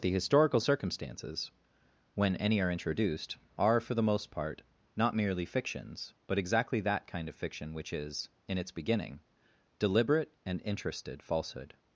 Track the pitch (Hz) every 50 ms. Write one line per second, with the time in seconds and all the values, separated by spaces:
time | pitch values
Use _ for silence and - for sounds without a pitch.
0 | - 92 92 92 - - 143 143 156 143 - 117 - - 139 - - 92 - -
1 | - 65 - - - - 80 - - - _ _ _ _ _ _ _ _ _ _
2 | _ _ _ 104 101 98 92 - 95 104 110 101 95 90 87 87 - 82 80 90
3 | 110 92 76 78 - - - - _ _ _ - 98 107 117 117 117 - 123 113
4 | 110 107 104 104 - - - 78 76 78 71 - - _ _ _ _ _ _ 107
5 | 113 120 - 107 104 98 92 90 87 - - 131 - - - - - 110 - -
6 | - - _ _ _ - 95 98 92 87 110 113 123 - - 110 92 101 101 -
7 | - - - 87 82 80 - - - 82 - - - 78 80 78 78 - 85 78
8 | 73 76 73 - - - _ _ _ - 95 92 87 - - 85 78 110 113 107
9 | - 53 67 76 _ _ _ _ _ _ _ _ _ _ _ _ 107 101 95 110
10 | 120 117 147 160 151 - _ _ _ 95 92 87 - 104 101 - - 87 78 -
11 | - 71 64 69 - - 82 80 78 - - 65 65 - - _ _ _ _